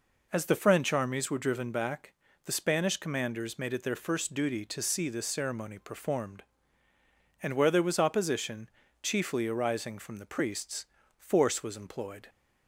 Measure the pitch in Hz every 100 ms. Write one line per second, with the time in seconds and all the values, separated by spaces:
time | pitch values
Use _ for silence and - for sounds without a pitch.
0 | _ _ _ 175 - 160 208 180 135 147
1 | 127 131 131 135 139 120 120 117 117 147
2 | - _ _ _ - - - 156 185 -
3 | 165 139 123 113 113 - 127 123 131 120
4 | - 165 - 135 147 120 104 - - -
5 | 160 117 - - 135 117 107 101 - 113
6 | - 135 104 98 - _ _ _ _ _
7 | _ _ _ _ 151 131 147 175 175 175
8 | 156 214 175 120 - 110 110 _ _ _
9 | - 208 - 127 113 117 120 117 120 107
10 | - 107 98 - 131 101 - - - _
11 | _ _ - 185 131 - 113 104 101 -
12 | 101 101 - _ _ _